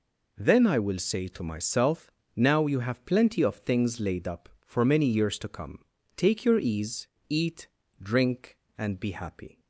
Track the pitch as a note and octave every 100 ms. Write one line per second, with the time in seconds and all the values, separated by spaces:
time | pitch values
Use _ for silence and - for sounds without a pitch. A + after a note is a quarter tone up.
0 | _ _ _ - G#2 A#3 A#3 C3+ G2+ F#2+
1 | - G2 F#2 - E2 D#2+ - B2 C3 E3
2 | _ _ _ - B2+ D3+ D3+ C3+ A#2+ A#2+
3 | - F#3+ A3+ E3 B2 - - B2 A#2+ A#2
4 | G2+ F2+ F2+ F2 - _ _ - A#2+ D3+
5 | C#3+ A2 G#2 - - - C#2+ D2+ _ _
6 | _ - F#3 A3 A#3+ A3+ B2 G#2 G#2+ -
7 | - _ _ D3+ E3 - - _ _ _
8 | F#2+ A#2+ B2+ B2 - _ _ - G#2+ F#2
9 | G#2 F2 F2 - - _